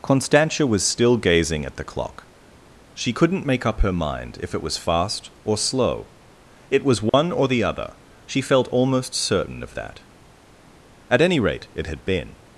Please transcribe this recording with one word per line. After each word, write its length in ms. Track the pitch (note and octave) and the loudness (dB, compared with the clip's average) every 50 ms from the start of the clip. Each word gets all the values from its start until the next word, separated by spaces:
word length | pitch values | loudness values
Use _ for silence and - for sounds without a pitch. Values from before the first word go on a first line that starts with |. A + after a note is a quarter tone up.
Constantia 640 | - - C#3+ C3+ - - - D3 D#3 D#3 - - D3+ | 0 2 0 0 2 4 4 4 4 2 0 0 2
was 180 | B2+ A2 F#2+ - | 2 2 2 2
still 340 | - - - A#2+ A#2+ B2 | -2 0 2 4 4 4
gazing 460 | A2 - F#2+ E2+ E2+ E2 D#2 E2 D2+ C#2+ | 4 4 4 4 4 4 2 -2 -4 -4
at 140 | B1+ - | -8 -8
the 60 | - C#2+ | -10 -12
clock. 420 | - - C2+ A#1+ - - - - - - - - - - - - - - - - - - | -10 -8 -8 -8 -8 -10 -16 -20 -20 -20 -20 -20 -20 -20 -20 -20 -20 -20 -20 -20 -20 -14
She 200 | - - B2+ A2+ | -6 -6 -6 2
couldn't 340 | - F3 E3 F#3+ F#3+ - | 2 2 2 2 -2 -2
make 200 | C#3+ B2+ B2 - | -2 -2 0 0
up 160 | A#2+ G#2 - | -2 0 2
her 120 | - G2+ F#2 | 0 0 2
mind 460 | F2 D#2+ D2 C2+ B1 A#1+ A#1+ - - | 0 -2 -4 -4 -6 -10 -12 -10 -12
if 140 | - - - | -10 -6 -6
it 60 | F#2 | -6
was 160 | - D#2+ - | -4 -6 -8
fast 540 | - - F2+ E2+ E2+ F2 G#2 - - - - - - - | -4 -2 0 0 0 0 -2 -4 -10 -10 -16 -20 -10 -4
or 140 | G#2+ G#2+ | -4 -2
slow. 520 | G#2 - - - C3 A#2+ F2+ B1 A1 - - - - - - - - - - - - - - | -2 -2 -4 0 0 0 0 -2 -4 -10 -16 -20 -20 -20 -20 -20 -20 -20 -20 -20 -20 -6 0
It 140 | C#3 C#3 B2+ | 0 2 4
was 180 | C#3 B2 G2 A2 | 2 0 2 2
one 280 | G#2+ - C#3 D#3 F3 | 2 2 2 2 2
or 160 | - - C#3 | 0 0 0
the 160 | B2+ C3 A#2+ G2+ | 0 2 0 0
other, 320 | E2+ C#2+ C#2 G#1 G1+ - - - - - - - | 0 -2 -4 -10 -12 -14 -20 -20 -20 -20 -20 -16
she 160 | - - C3+ | -4 -4 -4
felt 280 | C3 - C#3 C3 A#2+ - | 0 2 2 2 2 2
almost 440 | - B2+ B2+ C3 C3 B2+ B2+ - - | 0 0 2 2 0 -2 -2 -4 -6
certain 500 | - - - G#2+ F2+ - - B1+ B1 A#1+ | -6 -2 0 0 0 -2 -4 -8 -12 -14
of 120 | - - | -10 -10
that. 280 | A#1 G#1+ - - - - - - - - - - _ - - - - - - - - - - - - - - | -12 -12 -12 -16 -20 -20 -20 -20 -20 -20 -20 -20 _ -20 -20 -20 -20 -20 -20 -20 -20 -20 -20 -20 -20 -2 0
At 100 | B2 B2 | 2 4
any 180 | D#3 F#3 F3+ D3 | 4 4 4 2
rate, 300 | G#2 E2 C2 - - - - | 2 0 0 -2 -10 -10 -8
it 120 | - D#2 | -8 -6
had 180 | E2 D#2+ C2 - | -6 -8 -6 -4
been. 320 | - F#2+ F2 A#1+ A1 - - - - - | -2 -2 -2 -4 -8 -16 -20 -20 -20 -20